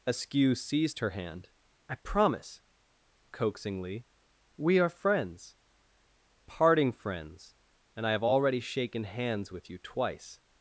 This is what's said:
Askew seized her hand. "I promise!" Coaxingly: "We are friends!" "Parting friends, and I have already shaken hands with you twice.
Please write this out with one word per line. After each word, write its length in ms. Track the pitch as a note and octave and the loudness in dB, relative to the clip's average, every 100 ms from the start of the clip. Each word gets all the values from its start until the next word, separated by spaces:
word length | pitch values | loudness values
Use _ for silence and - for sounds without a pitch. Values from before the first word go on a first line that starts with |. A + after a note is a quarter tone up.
| - | -2
Askew 480 | A#2+ - C#3 C3+ | -4 -2 4 4
seized 420 | B2 - D3 D#3 - | 2 0 0 0 -2
her 140 | G#2+ | -4
hand. 380 | F#2+ F2 E2+ - _ _ _ - | -4 -8 -10 -16 _ _ _ -12
"I 80 | C3 | -12
promise!" 640 | - G3+ G#3 G#2 - - _ _ _ _ _ _ _ | -4 2 2 2 -8 -20 _ _ _ _ _ _ _
Coaxingly: 760 | - A2+ G2+ G#2+ F#2+ F#2 G#2 - _ _ _ _ - | -2 -2 -2 -8 -6 -6 -10 -14 _ _ _ _ -4
"We 220 | D#3 F#3 | 2 2
are 120 | F3 | 2
friends!" 680 | - G3 G3+ G2 E2+ - _ _ _ _ _ _ _ _ _ - | 0 0 0 -2 -10 -20 _ _ _ _ _ _ _ _ _ -20
"Parting 460 | - E3 D#3+ C3+ | 4 6 6 4
friends, 640 | - G#2 F2 D#2 F2+ - _ _ _ _ - | 0 -8 -8 -10 -18 -20 _ _ _ _ -4
and 100 | A2 | 0
I 60 | |
have 100 | A2 | 2
already 380 | A2 C3+ C#3 B2+ | 4 4 4 0
shaken 420 | - C3+ B2 A#2 | -4 -4 -4 -4
hands 480 | G2+ G#2+ B2 G#2+ G2 | -6 -4 -2 -2 -6
with 180 | F2+ - | -10 -12
you 100 | F#2 | -14
twice. 600 | - - A#2 - - - _ _ | -8 -4 -4 -6 -16 -20 _ _